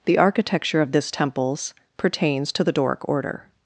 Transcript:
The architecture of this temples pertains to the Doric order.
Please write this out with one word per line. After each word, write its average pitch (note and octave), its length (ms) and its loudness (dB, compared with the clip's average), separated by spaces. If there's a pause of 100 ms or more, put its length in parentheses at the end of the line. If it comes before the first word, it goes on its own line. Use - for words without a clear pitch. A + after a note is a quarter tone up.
The E3+ 120 6
architecture F#3 640 2
of D3 100 0
this C#3+ 200 0
temples C3+ 600 -4 (240)
pertains C#3+ 560 0
to - 100 0
the D#3+ 80 2
Doric C3 360 0
order. - 400 -4 (180)